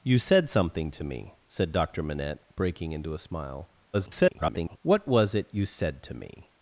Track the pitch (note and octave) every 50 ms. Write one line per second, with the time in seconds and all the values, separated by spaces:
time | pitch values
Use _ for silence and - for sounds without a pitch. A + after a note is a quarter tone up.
0 | _ B2 B2+ B2 - - F#3+ F#3+ E3 C#3 - G#2+ F2+ E2+ - E2 D#2+ D2+ C2+ -
1 | D#2 C#2+ C2 A#1 G1+ - - _ _ _ - - G2 E2 D#2+ F2+ D#2+ - - -
2 | D#2 D2+ D2 D2 C#2+ C#2+ D2+ - _ _ _ - F#2+ F2+ E2+ - E2+ D#2+ D#2+ D#2
3 | D#2 E2 D#2 D2+ - - F2+ D#2+ D2 C2+ C2+ C#2 - _ _ _ _ _ - G2+
4 | F#2 - - - F3+ F3+ - - - - - - E2 E2 - _ _ D#3 G3+ G#3+
5 | - D3+ B2+ A2+ G#2+ G2 A2 G#2 F#2 _ - G2+ G2 F#2 - - - D#2+ C#2 C2+
6 | - - C#2 A1+ G1+ G1+ G1+ - - _ _ _